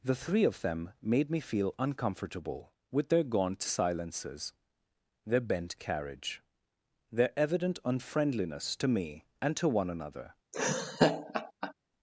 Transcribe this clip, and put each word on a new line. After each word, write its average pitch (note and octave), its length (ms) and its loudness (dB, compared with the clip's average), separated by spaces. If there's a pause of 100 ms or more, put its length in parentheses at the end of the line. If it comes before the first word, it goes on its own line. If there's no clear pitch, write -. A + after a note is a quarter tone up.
The B2+ 120 2
three G3+ 300 2
of G#2+ 160 0
them E2+ 380 -2
made C3 300 2
me D#3+ 100 0
feel G2 380 0
uncomfortable G2 960 -4 (180)
with C#3+ 180 0
their E3+ 140 4
gaunt F#2+ 380 0
silences, E2+ 880 -2 (760)
their A#2 140 4
bent F2+ 360 -2
carriage, D2 640 -6 (720)
their A#2 260 4
evident E3 480 0
unfriendliness B2 920 0
to C#3 100 0
me F2 380 0 (180)
and D3+ 140 0
to E3 120 0
one G2 220 2
another. D2 420 -8 (1700)